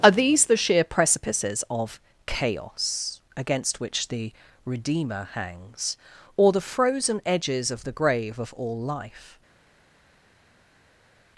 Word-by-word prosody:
Are 210 - +13
these 265 +8 +6
the 230 - +5
sheer 170 -5 +4
precipices 120 -10 +2
of 115 -2 -5 0.3
Chaos, - - -2 0.2
against - - -1
which - - -2
the 115 -2 -7 0.3
Redeemer 125 - -4
hangs, 95 +1 -6 0.4
or 200 -1 +8
the 195 - +1
frozen 255 -1 +1
edges 140 -8 0
of 120 -2 -8
the 135 - -7
grave 120 -5 0
of 115 - -8
all 115 -3 -6
life? 140 +5 -9
130 Hz, 115 wpm, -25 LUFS, 115-180 Hz, 0.4 s, Are